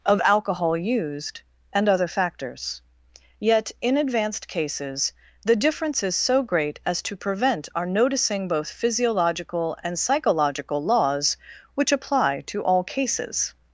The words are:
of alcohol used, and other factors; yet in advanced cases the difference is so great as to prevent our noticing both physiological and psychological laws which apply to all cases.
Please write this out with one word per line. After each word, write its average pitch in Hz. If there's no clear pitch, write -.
of 202
alcohol 175
used, 170
and 208
other 185
factors; 143
yet 220
in 254
advanced 233
cases 143
the 226
difference 302
is 190
so 262
great 151
as 175
to 196
prevent 196
our 175
noticing 208
both 156
physiological 175
and 175
psychological 151
laws 147
which 277
apply 220
to -
all 185
cases. -